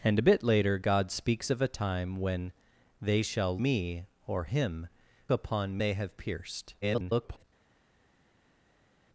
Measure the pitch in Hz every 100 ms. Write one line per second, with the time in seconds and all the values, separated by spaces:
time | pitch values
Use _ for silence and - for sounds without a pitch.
0 | 113 104 123 208 120 107 98 95 101 98
1 | 95 - - 113 - 123 131 - 101 90
2 | 90 95 95 92 90 - _ _ _ _
3 | 104 104 104 - 92 92 131 120 87 87
4 | 92 _ - 98 82 135 117 82 85 _
5 | _ _ - 123 - 107 98 98 107 98
6 | 98 - - 82 - - - - 101 113
7 | 90 120 - - _ _ _ _ _ _
8 | _ _ _ _ _ _ _ _ _ _
9 | _